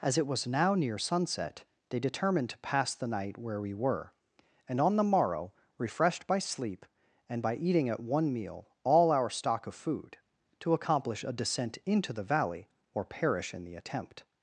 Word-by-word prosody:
As 135 Hz, -1 st, +2 dB
it 160 Hz, -, +4 dB
was 135 Hz, -4 st, -1 dB
now 165 Hz, +10 st, +4 dB
near 135 Hz, -, +1 dB
sunset 175 Hz, -, -1 dB, 0.3 s
they 125 Hz, -, -2 dB
determined 140 Hz, +1 st, +1 dB
to -, -, -8 dB
pass 135 Hz, -3 st, +1 dB
the 130 Hz, -, -5 dB
night 100 Hz, -3 st, -4 dB
where 110 Hz, -3 st, -5 dB
we 100 Hz, -1 st, -5 dB
were, 130 Hz, +6 st, -1 dB, 0.5 s
and 130 Hz, +1 st, 0 dB
on 185 Hz, +6 st, +5 dB
the 210 Hz, -, +5 dB
morrow, 100 Hz, -, +2 dB, 0.2 s
refreshed 155 Hz, +9 st, +1 dB
by 190 Hz, +2 st, +2 dB
sleep, 125 Hz, -, -4 dB, 0.4 s
and 120 Hz, -1 st, -3 dB
by 115 Hz, -1 st, 0 dB
eating 165 Hz, -4 st, +2 dB
at 110 Hz, -, -2 dB
one 140 Hz, +5 st, +1 dB
meal 110 Hz, -5 st, -7 dB, 0.2 s
all 160 Hz, +5 st, +8 dB
our 130 Hz, -5 st, +3 dB
stock -, -, -1 dB
of -, -, -9 dB
food, -, -, -5 dB, 0.4 s
to 165 Hz, -, +1 dB
accomplish 140 Hz, -9 st, +1 dB
a 130 Hz, -, -3 dB
descent 120 Hz, -1 st, -2 dB
into 200 Hz, -1 st, +2 dB
the 105 Hz, -, -6 dB
valley, 95 Hz, -, 0 dB, 0.3 s
or -, -, -2 dB
perish -, -, -1 dB
in 90 Hz, -1 st, -10 dB
the 85 Hz, 0 st, -13 dB
attempt. 85 Hz, -, -8 dB
130 Hz, 185 wpm, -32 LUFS, 115-165 Hz, 0.5 s, all